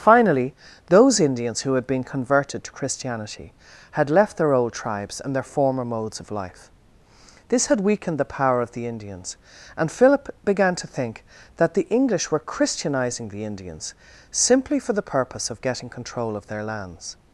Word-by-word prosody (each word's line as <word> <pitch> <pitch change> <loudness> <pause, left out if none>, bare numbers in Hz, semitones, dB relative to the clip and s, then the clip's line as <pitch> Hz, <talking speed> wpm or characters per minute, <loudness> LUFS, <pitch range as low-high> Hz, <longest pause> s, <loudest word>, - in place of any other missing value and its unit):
Finally, 165 - +6 0.3
those 220 +7 +8
Indians 120 -7 0
who 135 -1 0
had 130 -3 0
been 130 -1 -2
converted 140 +2 -1
to - - -11
Christianity 120 -5 -7 0.4
had 150 -1 0
left 205 +6 +4
their 155 -5 +3
old 120 -3 +2
tribes 100 -3 -6
and 135 0 -6
their 130 - -4
former 135 -3 +1
modes 110 -2 -6
of - - -18
life. 95 -4 -10 0.8
This 245 +1 +4
had 290 -9 +2
weakened 190 -5 0
the 140 - -3
power 130 -3 +2
of 120 0 -5
the 120 -1 -8
Indians, 100 -6 -10 0.4
and 160 0 -1
Philip 270 +3 +5
began 195 -3 +3
to - - -7
think 120 -6 -7 0.3
that 165 0 +3
the 195 - +1
English 225 - +1
were 155 0 -1
Christianizing 130 - -1
the 100 +1 -10
Indians 95 -7 -10 0.4
simply 265 +3 +4
for 240 -1 -3
the 205 - -4
purpose 130 -3 -2
of 115 -5 -11
getting 125 -1 -4
control 120 -3 -7
of - - -14
their 105 0 -7
lands. 100 -6 -9
130 Hz, 175 wpm, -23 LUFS, 115-180 Hz, 0.8 s, those